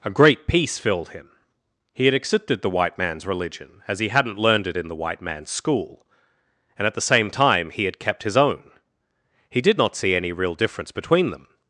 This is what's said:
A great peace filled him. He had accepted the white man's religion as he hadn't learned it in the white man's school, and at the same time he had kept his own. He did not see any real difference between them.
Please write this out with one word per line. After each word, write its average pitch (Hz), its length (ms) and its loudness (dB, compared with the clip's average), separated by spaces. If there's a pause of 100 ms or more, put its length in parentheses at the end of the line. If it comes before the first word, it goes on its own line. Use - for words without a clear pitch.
A 107 60 -4
great 139 380 4
peace - 320 0
filled 92 300 -2
him. - 200 -18 (640)
He 127 120 -2
had 135 80 6
accepted 139 480 -2
the 104 80 -2
white 90 280 0
man's 85 300 -4
religion 90 600 -8
as 101 140 -6
he 110 80 -2
hadn't 113 300 0
learned 110 280 2
it 87 120 -4
in 85 120 -4
the 82 80 -10
white 82 260 -6
man's 78 280 -10
school, 92 560 -4 (720)
and 101 80 -2
at 110 80 0
the - 80 -6
same 110 280 2
time 98 420 2
he 101 140 -4
had 92 120 -6
kept - 260 -4
his 104 140 0
own. 131 320 2 (800)
He 127 120 -2
did 196 180 2
not 113 180 2
see 95 180 0
any 90 180 -2
real 87 220 -2
difference - 380 -4
between 165 380 0
them. 73 180 -16 (220)